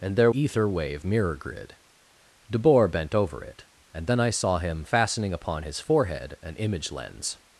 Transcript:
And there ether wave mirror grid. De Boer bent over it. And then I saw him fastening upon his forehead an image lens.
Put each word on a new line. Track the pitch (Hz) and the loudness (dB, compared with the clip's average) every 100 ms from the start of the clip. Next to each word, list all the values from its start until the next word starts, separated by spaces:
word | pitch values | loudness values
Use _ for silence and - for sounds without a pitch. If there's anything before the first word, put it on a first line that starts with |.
And | 98 98 | 0 4
there | 117 | 4
ether | 123 147 113 107 | 4 0 2 2
wave | 90 73 73 | 0 -2 -4
mirror | 90 110 92 73 | 0 0 0 -2
grid. | - 50 50 - _ _ _ _ _ _ - | -8 -12 -14 -20 _ _ _ _ _ _ -6
De | 117 | 2
Boer | 143 131 98 | 6 6 6
bent | 82 78 | 0 0
over | 107 95 62 | 0 0 -4
it. | 50 - - _ _ | -14 -18 -20 _ _
And | 80 82 | -8 0
then | 123 | 2
I | 120 | 2
saw | - 101 90 | 0 0 0
him | 87 80 | 0 -4
fastening | 78 117 113 - 101 | 0 2 2 0 -2
upon | 85 - 80 | -4 -4 -6
his | 78 - | -6 -10
forehead | - 156 98 69 69 71 | 0 2 2 -4 -10 -12
an | 82 - | -12 -4
image | 107 92 - | -4 -2 -6
lens. | 71 52 50 - - _ | -10 -10 -10 -10 -10 _